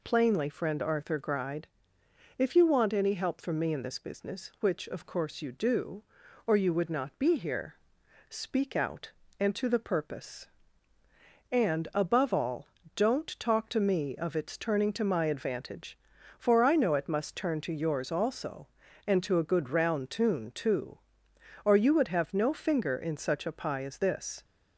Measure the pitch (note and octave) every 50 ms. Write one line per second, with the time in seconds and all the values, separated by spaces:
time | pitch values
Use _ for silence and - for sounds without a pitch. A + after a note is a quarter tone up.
0 | _ - A#3+ A#3 A#3 A#3 G#3+ E3+ C#3+ D3 - - F3 D#3 D3+ D3 - D#3 D#3 D3+
1 | D3 - D#3+ D3 - - C#3+ C3+ B2+ C3+ C#3 D#3 D#3+ _ _ _ _ _ _ _
2 | _ _ _ _ - - _ - C4 C4 - F4 E4+ E4 D4+ B3 A3+ G#3 G#3+ G3+
3 | G3 G3 G3+ F3 F#3 F3 E3 - - F#3 D#3+ D#3 E3 D#3+ D#3 C#3 A2+ B2+ - -
4 | _ - - - - - E3 G3 - - _ _ - G3 F3 - - - - E3+
5 | - - - F3+ D#3+ D3+ - - D#3+ C3 C3 _ - B3 B3+ F3+ - - E3+ G#3
6 | _ _ _ - - - - - _ - G#3+ G#3 F#3+ F3+ E3 E3+ E3+ E3 D#3+ C#3+
7 | C3 C#3 _ _ C4 D#4+ F4 A3+ E3 D3+ B2+ G2 - - - _ _ _ _ _
8 | _ _ _ - _ _ - - - - - C4 C#4 - - D#3+ C3+ D#2+ D2+ -
9 | - - _ _ - - _ _ G3+ G3+ G3+ - - A#3+ A#3+ A3+ - - F#3+ D#3
10 | - _ - A#2 - - - - - _ _ _ _ _ _ _ _ _ _ _
11 | _ _ _ _ - - - _ _ _ B3 B3 A#3 F3+ D#3+ D#3+ D#3+ - - G3+
12 | G3 F3 A#3+ B3 C#4 B3+ G#3 D3+ B2 B2 B2+ - - _ _ _ _ - _ -
13 | G#3 A3 B3 D4 D#4+ - - _ - A#3+ A3 A3 - _ - A3+ G3+ G3 F#3+ E3
14 | C#3+ C#3+ - - E3+ E3 C3+ D#3 D3+ - - - - A3+ G#3+ G#3 G#3 G#3 G#3 -
15 | G#3+ G3 F#3 E3+ D#3+ D#3 D3 C#3 - C#3+ B2+ B2 B2 - - E3+ - - - _
16 | _ _ _ _ - - - _ - B3 A#3 A#3 A#3 C4+ E4 E4 B3 F3 D3+ C#3+
17 | - - D#3 D3+ D#3 - - - - F3 D#3+ D#3 - - E3 D3 D#3 D#3+ D3 C3
18 | C3 - E3 E3+ G#3 B3+ - - - - - - D3 _ _ _ - - - -
19 | _ - G3 F#3 F#3 - F#3+ E3+ D#3+ - F#3 F3+ C#3+ A#2+ C3+ E3 E3 E3+ E3 C#3
20 | C3 - - - A3+ A#3 F3+ B2+ A2 A#2+ _ - - A3+ G3+ D3+ - C2+ - _
21 | _ _ _ _ _ _ _ _ - - - - - G#3 G3+ G3+ G#3 C4+ D#4 D#4+
22 | C4 - F3 F3 D#3+ - - F#3+ G#3 C4 D#4 - - D#4 D4+ C4 - C#3+ C3 -
23 | - E3 D#3 C#3 - - D3+ - - E3 D3 - - D#3 C#3 C3+ C3+ C#3 - -
24 | F#3+ F#3+ D#3 - - - - - _ _ _ _ _ _ _